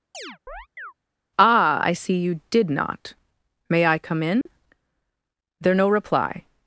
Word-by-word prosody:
Ah, 230 -1 +5
I 170 - +1
see 180 +1 -3
you 175 -2 -4
did 230 -7 +2
not. 140 - -5 0.5
May 170 0 +3
I 160 -1 +3
come 160 0 -5
in?" 235 - -2 1.1
There 185 0 +2
no 190 +1 +3
reply. 210 0 -2
180 Hz, 115 wpm, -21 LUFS, 170-205 Hz, 1.1 s, Ah